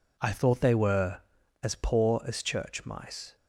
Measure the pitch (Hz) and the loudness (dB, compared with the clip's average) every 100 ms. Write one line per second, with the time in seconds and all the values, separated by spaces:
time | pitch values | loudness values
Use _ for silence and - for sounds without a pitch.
0 | _ _ 117 - 131 123 131 117 104 98 | _ _ -4 2 2 4 4 4 4 2
1 | 92 90 _ _ _ _ 120 - - 117 | 0 -4 _ _ _ _ -8 -4 0 4
2 | 110 117 127 - - 104 - - - 107 | 4 2 -2 -6 -4 -6 -6 -12 -10 -12
3 | - - - _ | -12 -14 -16 _